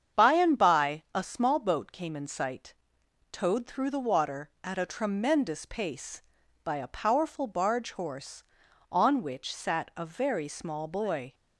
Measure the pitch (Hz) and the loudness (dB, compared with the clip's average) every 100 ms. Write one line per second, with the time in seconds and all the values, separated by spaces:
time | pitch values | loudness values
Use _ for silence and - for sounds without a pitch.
0 | _ - 226 330 349 285 185 160 143 151 | _ 6 6 8 4 6 6 6 2 -4
1 | _ 196 185 - 247 302 208 151 101 - | _ -6 -6 0 2 2 2 0 -2 -10
2 | 170 151 143 - 135 131 - _ _ _ | -8 -6 -8 -6 -6 -6 -16 _ _ _
3 | _ _ _ - 180 226 240 - 269 277 | _ _ _ -2 0 0 -4 -4 -2 -2
4 | 247 180 147 139 147 _ 185 185 180 - | 2 2 2 -4 -10 _ -8 -4 -6 -4
5 | 208 196 240 311 202 147 - - 185 123 | -4 0 2 2 2 -4 -8 -6 -6 -6
6 | - - _ _ _ _ - 147 123 - | -14 -18 _ _ _ _ -6 -4 -6 -2
7 | 214 262 320 - 262 180 190 240 233 - | 0 2 0 -4 -6 0 0 0 -4 -6
8 | 165 135 - - _ _ _ _ _ 175 | -6 -6 -12 -18 _ _ _ _ _ 4
9 | 226 277 156 127 - - - 165 - - | 4 4 -2 -6 -8 -6 -2 -2 -4 -10
10 | 165 165 277 208 151 - 175 151 160 185 | -10 -4 -2 -2 -4 -8 -8 -6 -6 -4
11 | 214 156 127 _ _ | -2 -4 -6 _ _